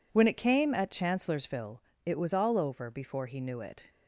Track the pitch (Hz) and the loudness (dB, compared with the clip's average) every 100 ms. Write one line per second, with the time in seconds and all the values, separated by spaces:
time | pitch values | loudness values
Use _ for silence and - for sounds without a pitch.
0 | _ 214 220 - 240 262 294 196 190 - | _ 4 6 4 2 4 2 0 -2 -2
1 | 175 185 - 151 - 127 107 117 _ _ | 0 0 -2 -4 -4 -6 -8 -12 _ _
2 | 170 151 170 190 220 226 147 127 120 127 | -4 -2 0 2 2 2 0 -4 -8 -8
3 | 131 135 127 131 127 123 104 - - _ | -6 -6 -6 -6 -6 -6 -8 -12 -20 _